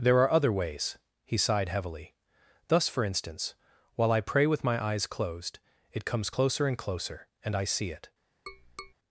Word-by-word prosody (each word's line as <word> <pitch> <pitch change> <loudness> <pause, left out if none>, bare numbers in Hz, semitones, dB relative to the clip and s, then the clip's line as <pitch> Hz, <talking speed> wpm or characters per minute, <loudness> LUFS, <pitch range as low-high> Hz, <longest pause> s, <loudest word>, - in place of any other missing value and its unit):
There 125 +1 +7
are 130 +1 +6
other 145 -6 +5
ways," 85 -7 -2 0.3
he - - -2
sighed 100 -4 +3
heavily; 85 -4 -6 0.5
"thus, 165 +1 +5
for 125 - -1
instance, 95 -6 -3 0.4
while 115 0 +3
I 110 - +5
pray 140 +7 +3
with 155 -1 +1
my 120 -3 +1
eyes 105 -1 0
closed, 85 -5 -5 0.3
it - - -6
comes 110 -4 -1
closer 135 +2 +2
and 130 -3 -1
closer, 95 -6 -6 0.2
and 110 - -3
I 100 -1 0
see - - 0
it. - - -14
110 Hz, 170 wpm, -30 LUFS, 95-130 Hz, 0.5 s, There